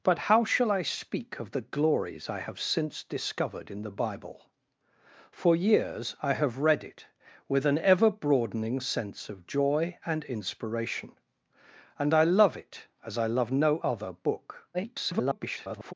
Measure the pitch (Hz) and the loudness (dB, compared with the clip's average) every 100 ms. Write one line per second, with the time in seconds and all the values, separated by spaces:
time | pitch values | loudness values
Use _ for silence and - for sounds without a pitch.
0 | - 175 - 226 226 - 233 196 170 - | 2 0 4 4 4 2 2 0 -2 -8
1 | - 180 - - 107 131 107 143 156 135 | -4 -6 -4 -10 -6 -6 -4 0 2 2
2 | 90 80 - 101 - 98 - - 156 - | 0 -6 -6 -6 -6 -6 -4 -2 -2 -6
3 | - 139 - - 143 - - 104 104 101 | -8 -6 -6 -4 -4 -4 -8 -8 -8 -4
4 | 113 98 - - _ _ _ _ _ _ | -4 -4 -12 -16 _ _ _ _ _ _
5 | _ - - - 175 170 196 196 92 90 | _ -20 -20 0 2 4 4 4 2 -6
6 | 123 - 139 - 143 120 151 143 - - | -8 -4 -2 0 0 2 2 2 -2 -16
7 | - _ - - _ 139 143 147 196 180 | -20 _ -20 -20 _ 0 2 2 4 6
8 | 220 214 147 135 117 113 110 127 - - | 4 2 2 2 2 -2 -2 -2 -2 -4
9 | 104 - - 95 90 139 139 151 170 - | -4 -8 -12 -14 -4 0 2 0 -2 -6
10 | - 160 - 117 98 - 110 117 113 - | -4 -4 -4 -6 -6 -6 -4 -4 -4 -6
11 | - _ _ _ _ _ - - - - | -10 _ _ _ _ _ -20 -20 -20 -2
12 | 147 156 160 190 196 95 - - - _ | 2 4 6 6 4 4 -14 -18 -20 _
13 | - 110 113 117 117 135 151 156 151 117 | -8 -2 0 0 2 2 4 2 0 -2
14 | 95 87 151 113 - - _ 180 220 - | -6 -4 -2 -4 -8 -20 _ -8 -8 -8
15 | - 180 131 - - - - 95 - | -4 -2 -2 -2 -6 -8 -10 -10 -10